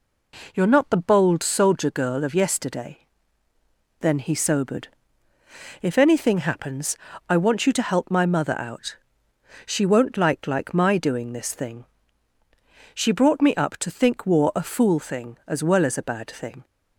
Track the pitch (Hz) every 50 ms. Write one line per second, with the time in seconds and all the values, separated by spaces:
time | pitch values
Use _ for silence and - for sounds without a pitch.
0 | _ _ _ _ _ _ _ - - - _ 202 190 208 254 277 262 _ 226 175
1 | - - 214 202 190 180 175 156 - - - - 202 190 185 - - 143 _ -
2 | 131 127 127 135 151 139 139 185 190 - - - - 131 - 127 120 - 143 _
3 | _ _ _ _ _ _ _ _ _ _ _ _ _ _ _ _ _ _ _ _
4 | - 165 151 143 123 - 156 - - - 156 139 135 - 123 - - - _ _
5 | _ _ _ _ _ _ _ _ _ _ - - - - - - - 185 - 254
6 | 277 320 330 294 - 240 202 185 139 160 131 - - - 131 135 151 - - _
7 | - - - - _ - 180 175 170 220 233 202 - 277 247 - 233 - 185 180
8 | - - 180 180 180 180 175 165 151 139 127 - 120 - - - - - - _
9 | _ _ _ _ _ _ _ _ _ _ - - - - - - 208 180 208 220
10 | 262 - - 202 180 160 147 _ - 147 135 139 - - - 175 180 190 208 180
11 | - 147 127 120 120 120 120 120 - - - - 135 117 117 120 120 _ _ _
12 | _ _ _ _ _ _ _ _ _ _ _ _ _ _ _ _ - - _ -
13 | - 226 208 175 254 294 302 - 277 294 - - 147 - - _ - 185 - -
14 | 254 247 240 - - 190 180 156 147 151 - - 165 - - - 240 208 175 147
15 | - - 143 127 120 120 117 _ _ - - 147 156 160 185 190 165 131 - -
16 | - - 117 110 113 - - - - 117 - 127 123 _ _ _ _ _ _